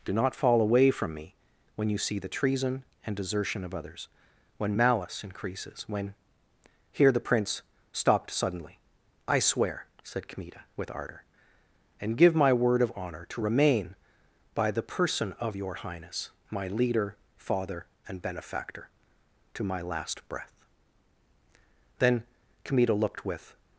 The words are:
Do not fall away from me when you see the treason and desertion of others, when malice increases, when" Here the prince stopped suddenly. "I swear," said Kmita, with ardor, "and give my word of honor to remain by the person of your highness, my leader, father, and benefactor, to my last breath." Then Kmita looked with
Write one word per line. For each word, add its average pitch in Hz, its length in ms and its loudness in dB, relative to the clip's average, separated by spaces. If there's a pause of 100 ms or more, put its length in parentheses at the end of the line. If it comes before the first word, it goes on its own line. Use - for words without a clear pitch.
Do 101 100 -2
not 120 220 0
fall 120 260 4
away 120 280 6
from 87 240 -2
me 78 220 -14 (400)
when 107 140 -2
you 104 80 0
see 104 200 -4
the 95 120 -6
treason 131 540 -2 (220)
and 107 100 -4
desertion 98 480 -2
of 90 100 -8
others, 80 340 -10 (500)
when 104 220 0
malice 117 460 0
increases, - 640 -10
when" 101 280 -6 (760)
Here 135 200 6
the 120 100 2
prince - 420 0 (280)
stopped - 400 2
suddenly. 87 480 -4 (480)
"I 143 120 2
swear," 107 480 0 (180)
said - 240 -8
Kmita, - 340 -12 (140)
with 92 120 -6
ardor, 73 360 -10 (760)
"and 110 180 -4
give 165 160 8
my 143 200 6
word 123 280 4
of 120 140 2
honor 87 300 -8
to - 160 -6
remain 113 560 2 (580)
by 107 180 0
the 110 120 -2
person 139 560 -2
of 110 180 -4
your 95 200 -6
highness, 87 560 -10 (200)
my 98 160 -4
leader, 110 500 0 (200)
father, 95 500 -4 (220)
and 92 120 -8
benefactor, - 680 -8 (640)
to 113 100 -6
my 92 180 -4
last 85 460 -8
breath." - 380 -10 (1300)
Then 123 260 4 (400)
Kmita 120 300 4
looked 104 300 -2
with 90 320 -8 (220)